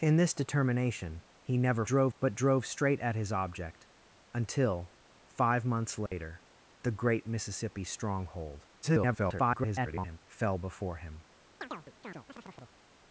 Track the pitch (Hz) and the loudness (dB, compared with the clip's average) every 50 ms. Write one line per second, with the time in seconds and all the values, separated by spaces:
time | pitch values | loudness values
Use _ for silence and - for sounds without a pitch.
0 | 160 156 151 160 175 165 - - 135 - - 143 135 127 120 123 127 123 113 - | 6 6 6 6 6 4 2 -2 -2 0 2 2 4 4 2 2 2 0 -2 -2
1 | 95 82 80 82 - - - - - - 127 123 123 127 123 113 110 98 127 135 | -6 -8 -8 -10 -12 -18 -20 -14 -4 0 2 2 4 4 4 2 2 2 4 4
2 | 135 131 - _ - 135 101 104 127 139 135 131 117 - - - 151 139 143 - | 4 4 2 _ 0 0 0 2 4 4 4 4 2 -2 -4 0 2 2 2 2
3 | - 120 110 113 107 98 107 95 95 90 87 - 85 80 - - - - - - | 0 -2 0 0 -2 0 0 -2 -2 -2 -4 -8 -8 -8 -10 -14 -20 -20 -20 -20
4 | - - - - _ _ - 120 117 - - 143 131 110 92 87 87 - - - | -20 -20 -20 -20 _ _ -4 -4 -4 -2 0 2 2 2 2 0 -4 -10 -16 -20
5 | - - - - - - - - 127 117 120 123 113 127 120 113 113 - - - | -20 -20 -20 -20 -20 -18 0 2 4 4 4 4 4 2 0 0 0 -2 -4 -6
6 | 107 - 92 85 80 80 80 - - - - - - - - _ - 127 110 101 | -4 -4 -4 -6 -6 -10 -12 -14 -20 -20 -20 -20 -20 -20 -20 _ -4 -4 -2 0
7 | 117 120 113 110 - 113 113 107 - - 98 - 117 104 - 101 92 - - - | 2 2 2 2 0 -2 -4 -4 -4 -6 -6 -6 -6 -6 -4 -6 -8 -8 -8 -4
8 | - 107 98 95 92 82 - 90 80 76 71 73 - _ _ - - 151 160 110 | -2 -2 -2 -2 -4 -6 -6 -8 -8 -8 -10 -14 -18 _ _ -8 0 2 2 4
9 | 98 123 113 - 104 92 - 92 131 120 123 - 127 107 101 110 127 - 76 95 | 4 2 2 2 0 0 0 0 0 0 2 0 -2 -2 0 -2 -2 -2 -2 -6
10 | 92 87 82 - - - - - 120 104 95 90 90 92 - - 101 92 85 82 | -6 -6 -10 -14 -18 -20 -6 -2 0 0 0 -2 -4 -8 -6 -6 -6 -6 -6 -8
11 | 87 80 78 80 - _ - - - - - _ - 247 240 175 147 131 - - | -10 -12 -14 -14 -18 _ -20 -20 -20 -20 -16 _ -12 -10 -10 -12 -12 -20 -20 -18
12 | - 220 170 151 - - 269 - - 202 - - 127 - - - - _ - _ | -16 -14 -14 -14 -16 -16 -20 -18 -18 -18 -18 -18 -20 -20 -20 -20 -20 _ -20 _
13 | - - | -20 -20